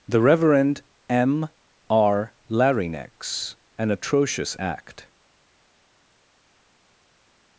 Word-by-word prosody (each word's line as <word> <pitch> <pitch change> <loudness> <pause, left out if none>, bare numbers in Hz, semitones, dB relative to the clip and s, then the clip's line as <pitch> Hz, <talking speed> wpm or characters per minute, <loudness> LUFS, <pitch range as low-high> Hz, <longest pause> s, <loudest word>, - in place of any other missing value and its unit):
THE 115 -2 +3
REVEREND 145 0 +5 0.3
M 135 +6 +2 0.4
R 105 0 +2 0.2
LARYNX 110 - -1 0.2
An 110 -1 -2
atrocious 140 +7 -1
act. - - -8
125 Hz, 65 wpm, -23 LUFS, 105-140 Hz, 0.4 s, REVEREND